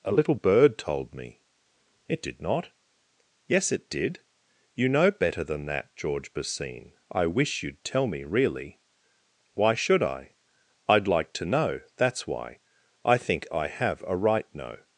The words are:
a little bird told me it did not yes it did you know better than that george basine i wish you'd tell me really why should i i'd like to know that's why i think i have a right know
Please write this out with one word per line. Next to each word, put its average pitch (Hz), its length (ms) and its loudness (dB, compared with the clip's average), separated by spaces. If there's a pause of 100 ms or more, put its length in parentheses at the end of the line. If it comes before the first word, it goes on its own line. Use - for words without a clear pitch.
a 101 80 -2
little 147 240 4
bird 113 440 6
told 67 360 -6
me 64 280 -14 (680)
it - 160 -4
did - 180 -10
not 113 280 -4 (800)
yes 185 240 2
it - 180 -4
did 98 320 -4 (540)
you 123 120 0
know 151 240 4
better 85 320 -2
than 76 220 -4
that 71 300 -8
george 71 380 -4
basine 65 600 -8 (180)
i 90 160 0
wish 113 360 -2
you'd 71 200 -10
tell 131 240 -2
me 73 160 -6
really 76 560 -2 (760)
why 110 200 4
should 185 260 2
i 67 340 -4 (520)
i'd 104 200 6
like 85 260 2
to - 120 -6
know 98 360 -2 (160)
that's - 280 0
why 60 340 -8 (460)
i 123 120 6
think 87 340 -2
i 78 160 -2
have 95 400 -2
a 92 80 -2
right 107 400 2
know 62 240 -12 (180)